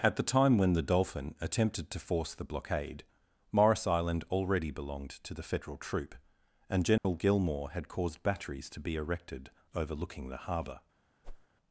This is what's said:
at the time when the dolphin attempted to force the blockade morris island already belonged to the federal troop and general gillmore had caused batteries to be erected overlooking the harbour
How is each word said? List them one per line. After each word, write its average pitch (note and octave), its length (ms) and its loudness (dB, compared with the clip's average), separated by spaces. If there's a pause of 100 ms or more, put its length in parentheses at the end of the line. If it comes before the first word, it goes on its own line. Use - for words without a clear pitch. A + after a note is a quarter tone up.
at G#2+ 120 2
the B2 80 -2
time C3 340 4
when F#2+ 160 6
the E2+ 80 4
dolphin D#2 580 2
attempted G#2 520 -2
to - 80 -8
force E2 340 -4
the - 100 -10
blockade D2 640 -6 (480)
morris G#2 340 6
island E2+ 460 2
already F#2 380 0
belonged C#2+ 400 -8
to - 240 -12
the D#2+ 80 -8
federal D2+ 340 -6
troop - 380 -6 (560)
and F#2 160 2
general G#2+ 300 4
gillmore D#2+ 560 2
had E2+ 180 -6
caused F2 320 -4
batteries D2+ 480 -4
to - 100 -14
be D#2 160 -4
erected D2+ 540 -6 (240)
overlooking D#2 540 -6
the C2 80 -10
harbour E2 460 -6 (880)